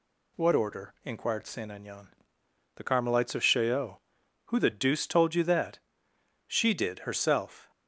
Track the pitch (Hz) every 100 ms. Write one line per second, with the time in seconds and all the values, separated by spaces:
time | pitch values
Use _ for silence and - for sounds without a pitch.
0 | _ _ _ - 165 147 107 101 98 _
1 | - 113 120 110 - - 110 101 101 101
2 | 98 _ _ _ _ _ _ - - 127
3 | 120 120 123 123 - 131 117 131 117 95
4 | _ _ _ _ - 233 143 101 135 151
5 | - 170 165 165 165 170 98 - _ _
6 | _ _ _ _ _ - 226 156 95 95
7 | - - - 135 98 - - _